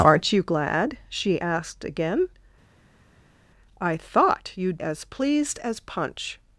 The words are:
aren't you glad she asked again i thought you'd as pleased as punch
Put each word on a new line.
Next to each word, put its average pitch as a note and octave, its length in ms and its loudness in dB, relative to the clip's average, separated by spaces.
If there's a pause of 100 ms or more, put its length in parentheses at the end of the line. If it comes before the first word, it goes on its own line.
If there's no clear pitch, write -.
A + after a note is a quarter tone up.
aren't D#3 300 6
you G3+ 80 4
glad E3 560 -2 (120)
she F#3 320 -2
asked E3+ 420 -4
again F#3 460 -2 (1500)
i E3 160 -2
thought - 560 2
you'd F#3 280 -2
as D#3 240 -6
pleased C#4+ 540 -2
as A3+ 200 -6
punch - 580 -8 (220)